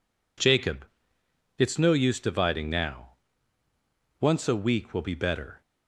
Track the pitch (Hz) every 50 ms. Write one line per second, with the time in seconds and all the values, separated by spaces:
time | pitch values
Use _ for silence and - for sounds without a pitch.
0 | _ _ _ _ _ _ _ - - 131 135 127 - 87 76 69 - _ _ _
1 | _ _ _ _ _ _ _ _ _ _ _ - 131 123 - - 160 170 165 143
2 | 127 127 113 - - 110 82 98 92 87 80 78 76 76 80 85 82 73 67 64
3 | - - _ _ _ _ _ _ _ _ _ _ _ _ _ _ _ _ _ _
4 | _ _ _ _ 127 147 160 151 - - 123 104 98 117 120 107 92 - - 92
5 | 82 98 87 78 85 87 82 76 71 - - - _ _ _ _ _